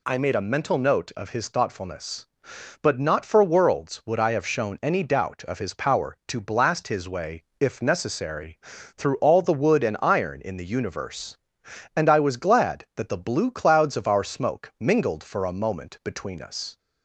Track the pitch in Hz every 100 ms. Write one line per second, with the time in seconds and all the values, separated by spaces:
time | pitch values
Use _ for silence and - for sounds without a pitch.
0 | - 127 139 117 98 139 - 156 131 110
1 | - - 101 117 - 127 117 - 92 73
2 | - - - _ - - - - 156 127
3 | 147 190 - 214 196 175 170 78 80 -
4 | - 113 110 113 - - 104 98 135 185
5 | 151 135 85 - - 90 95 - 139 120
6 | 71 - - 120 101 110 139 175 - 104
7 | 87 90 80 82 _ _ 131 - 123 170
8 | 107 - 82 76 80 - - - - -
9 | 143 139 143 175 180 147 151 151 113 107
10 | 165 190 87 69 - 92 87 123 110 76
11 | 62 - - - _ _ - - - -
12 | 156 151 143 120 180 240 113 71 - -
13 | 110 95 92 131 247 - 170 160 156 123
14 | 107 101 98 - 120 67 - _ 117 226
15 | 127 78 - 104 92 92 110 87 64 -
16 | 107 - 101 90 - - - - _ _